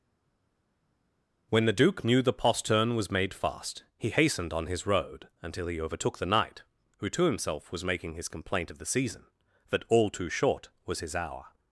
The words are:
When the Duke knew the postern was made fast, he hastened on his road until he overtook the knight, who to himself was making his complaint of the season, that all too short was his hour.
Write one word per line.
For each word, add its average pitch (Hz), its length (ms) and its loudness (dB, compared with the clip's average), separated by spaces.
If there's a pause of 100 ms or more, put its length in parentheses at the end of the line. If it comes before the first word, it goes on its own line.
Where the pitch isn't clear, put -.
(1500)
When 113 160 4
the 110 80 4
Duke 143 300 4
knew 123 180 4
the 123 100 4
postern 113 640 2
was 104 140 -2
made 95 240 0
fast, - 480 -6 (160)
he - 140 -4
hastened 92 420 0
on 80 140 -2
his 87 180 -6
road 87 440 -2 (120)
until 87 240 -8
he 85 160 -4
overtook 82 380 -4
the 87 60 -2
knight, 101 360 0 (360)
who 104 120 -4
to 175 140 0
himself 90 480 -2
was 90 140 -6
making 87 280 -2
his 82 140 -10
complaint 82 420 -4
of 76 100 -16
the 78 60 -12
season, 123 380 -2 (460)
that - 180 -2
all 113 220 6
too 87 180 -6
short - 400 0 (180)
was 92 140 -4
his - 160 -8
hour. 71 300 -6 (260)